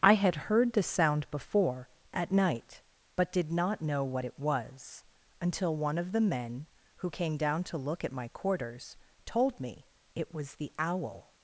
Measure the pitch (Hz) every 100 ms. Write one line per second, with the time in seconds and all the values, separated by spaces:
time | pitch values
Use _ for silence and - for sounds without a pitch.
0 | 180 214 196 160 - 214 247 208 180 -
1 | 156 147 143 147 - 208 160 127 127 _
2 | _ - 175 196 190 120 - - _ _
3 | _ - 180 185 156 170 180 208 156 143
4 | 135 127 127 - 147 135 117 131 - -
5 | - _ _ _ 175 - 180 156 147 160
6 | 180 220 220 127 117 123 156 _ _ _
7 | 180 - 165 151 151 156 180 151 135 170
8 | 156 135 120 - 190 180 120 123 - -
9 | - _ - 226 262 - 123 - - _
10 | _ - 160 160 143 - 147 - 160 185
11 | 123 92 - _